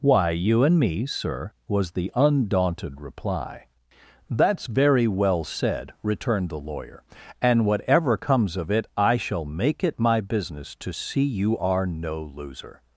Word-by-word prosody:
"Why, 105 Hz, -, +4 dB
you 105 Hz, +9 st, +2 dB
and 165 Hz, +4 st, +5 dB
me, 110 Hz, -, 0 dB
sir," 140 Hz, -, -5 dB, 0.2 s
was 100 Hz, -4 st, -1 dB
the 90 Hz, +2 st, -4 dB
undaunted 95 Hz, -, +1 dB
reply. 70 Hz, -1 st, -7 dB, 0.6 s
"That's 180 Hz, -, +2 dB
very 130 Hz, 0 st, +4 dB
well 95 Hz, -4 st, +1 dB
said," 80 Hz, -, -3 dB
returned 105 Hz, -3 st, -1 dB
the 75 Hz, -2 st, -7 dB
lawyer; 75 Hz, 0 st, -10 dB, 0.4 s
"and 120 Hz, -3 st, +4 dB
whatever 115 Hz, +4 st, +3 dB
comes 115 Hz, -, +1 dB
of 90 Hz, 0 st, -4 dB
it, 110 Hz, +2 st, +1 dB
I 110 Hz, +4 st, +4 dB
shall 85 Hz, -7 st, -3 dB
make 95 Hz, -, -2 dB
it 170 Hz, -8 st, 0 dB
my 115 Hz, -1 st, +3 dB
business 95 Hz, -8 st, -5 dB
to -, -, -8 dB
see 140 Hz, -, -1 dB
you 110 Hz, -4 st, 0 dB
are 95 Hz, -1 st, 0 dB
no 80 Hz, -2 st, -5 dB
loser." 70 Hz, -3 st, -12 dB
100 Hz, 155 wpm, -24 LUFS, 85-120 Hz, 0.6 s, and